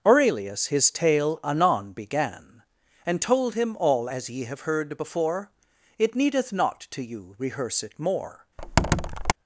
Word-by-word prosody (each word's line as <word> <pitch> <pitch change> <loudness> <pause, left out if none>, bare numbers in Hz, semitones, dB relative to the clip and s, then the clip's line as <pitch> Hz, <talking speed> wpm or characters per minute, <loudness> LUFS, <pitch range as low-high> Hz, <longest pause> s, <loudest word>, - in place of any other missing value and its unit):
Aurelius 195 - +5
his 145 -3 +6
tale 155 -1 +2
anon 145 - +2
began, 105 +1 -5 0.4
And 175 0 -1
told 250 -1 +2
him 230 -1 -1
all 135 -9 +2
as 130 -1 -6
ye 130 +2 -6
have 135 +3 -10
heard 155 -2 -3
before, 170 +5 -3 0.5
It 225 +2 +2
needeth 265 -3 +1
not 190 - 0
to 135 - -7
you 105 -6 -12
rehearse 130 -3 -2
it - - -14
more. - - -4
155 Hz, 140 wpm, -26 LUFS, 130-205 Hz, 0.5 s, his